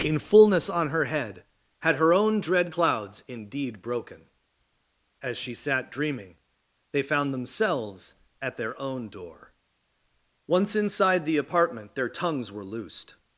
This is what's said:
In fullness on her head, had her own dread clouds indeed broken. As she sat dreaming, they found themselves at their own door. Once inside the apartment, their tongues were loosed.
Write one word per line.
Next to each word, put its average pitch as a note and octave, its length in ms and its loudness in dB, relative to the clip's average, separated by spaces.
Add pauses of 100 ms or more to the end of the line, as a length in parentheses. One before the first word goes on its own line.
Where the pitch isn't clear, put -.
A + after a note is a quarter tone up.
In D3+ 140 0
fullness G3+ 500 8
on E3+ 220 0
her D3+ 160 0
head, A#2+ 380 -6 (380)
had D#3+ 160 2
her D#3+ 140 6
own G#3+ 280 4
dread F3 340 0
clouds B2+ 560 -2
indeed A#2 560 -8
broken. A2+ 440 -8 (960)
As B2 160 -6
she A#2+ 180 -4
sat C3 360 -2
dreaming, C3+ 460 -6 (560)
they C#3+ 100 0
found C#3+ 320 0
themselves B2 800 -2 (260)
at C3 160 -8
their A#2 240 -6
own C3 280 -6
door. F2+ 440 -16 (920)
Once G3 300 2
inside F#3 480 2
the D#3 120 0
apartment, C3+ 600 0
their B2+ 120 0
tongues B2+ 440 -4
were G2+ 120 -10
loosed. G2+ 520 -10 (200)